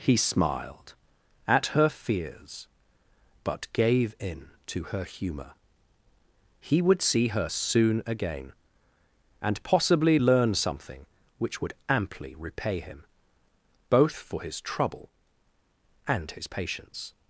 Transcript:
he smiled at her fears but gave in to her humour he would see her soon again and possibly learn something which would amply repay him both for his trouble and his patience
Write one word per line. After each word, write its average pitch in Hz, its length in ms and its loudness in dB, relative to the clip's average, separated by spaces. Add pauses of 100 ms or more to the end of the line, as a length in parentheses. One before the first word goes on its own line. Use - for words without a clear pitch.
he 123 140 4
smiled 67 760 -2 (520)
at 123 200 4
her 151 200 4
fears 80 760 -6 (800)
but - 280 -6
gave 117 480 2
in 78 300 -10 (160)
to 85 200 -6
her 98 180 -6
humour 76 500 -8 (1040)
he 170 220 2
would 185 220 2
see 120 240 2
her 98 240 -2
soon 113 560 2
again 80 480 -6 (880)
and 107 200 -2
possibly 160 560 4
learn 127 380 4
something 76 540 -6 (320)
which - 200 -4
would - 140 -4 (140)
amply 87 480 -2
repay 82 440 -6
him 73 260 -14 (840)
both 143 240 6
for - 280 -10
his 82 180 -8
trouble - 500 -4 (960)
and 87 240 -2
his - 160 -12
patience - 720 -10 (160)